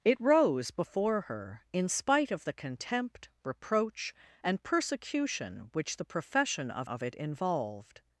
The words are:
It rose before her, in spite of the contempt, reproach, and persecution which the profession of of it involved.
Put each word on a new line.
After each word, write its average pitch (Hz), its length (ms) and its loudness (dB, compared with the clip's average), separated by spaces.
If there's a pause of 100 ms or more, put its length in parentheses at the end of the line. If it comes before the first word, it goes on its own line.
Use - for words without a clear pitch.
It 254 160 6
rose 240 520 4
before 208 500 0
her, 107 500 -10
in 185 160 0
spite 277 440 2
of 175 120 -4
the 147 100 -4
contempt, 240 760 -6 (160)
reproach, - 720 -2 (300)
and 185 180 0
persecution - 1080 -2
which - 240 -2
the - 80 -6
profession 170 640 -2
of 127 180 -6
of 123 200 -6
it 123 140 -4
involved. 143 840 -4 (180)